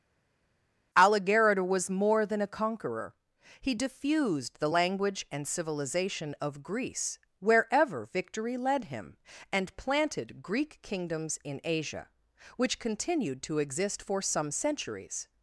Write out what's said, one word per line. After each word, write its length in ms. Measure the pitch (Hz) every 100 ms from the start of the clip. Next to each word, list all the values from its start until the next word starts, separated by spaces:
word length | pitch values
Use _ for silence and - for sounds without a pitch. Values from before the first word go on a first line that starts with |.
| _ _ _ _ _ _ _ _ _
Alligator 680 | - 190 214 185 220 220 196
was 240 | 185 190 180
more 380 | 190 208 220 208
than 140 | 208
a 60 | 202
conqueror. 680 | - 220 226 139 113 101 _ _ _ - -
He 140 | 269
diffused 840 | 220 262 - 277 311 262 151 120 -
the 100 | 151
language 580 | 170 175 190 202 190 -
and 160 | 143 143
civilization 880 | - 160 151 139 180 190 - 151 139
of 220 | 147 143
Greece 560 | 143 220 - - - - _ _
wherever 680 | 196 226 220 269 311 139
victory 520 | 107 185 - - 226 247
led 280 | 254 277
him, 320 | 175 120 76 - - - -
and 240 | 196 185 -
planted 680 | - 285 302 - 110 127
Greek 380 | 131 226 302 -
kingdoms 580 | - 190 175 160 160 -
in 180 | 147 139
Asia, 460 | - 160 147 92 - _ _ _ - -
which 220 | 247 -
continued 600 | 233 214 - 349 175 131
to 160 | - 151
exist 440 | 143 135 202 -
for 180 | - 196
some 300 | - - 165
centuries. 800 | - 294 294 - - - - - _